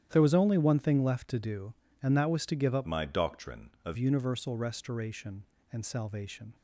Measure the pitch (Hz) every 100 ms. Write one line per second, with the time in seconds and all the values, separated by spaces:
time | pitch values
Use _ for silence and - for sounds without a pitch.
0 | _ 165 151 175 202 190 151 147 - 143
1 | 131 123 - 120 107 104 101 - _ _
2 | 135 139 151 165 - 151 135 131 80 80
3 | 76 92 82 - - 57 55 _ 85 87
4 | 131 139 127 123 - 117 117 113 - 117
5 | 110 107 107 98 - _ _ 113 104 123
6 | 107 104 101 - 110 -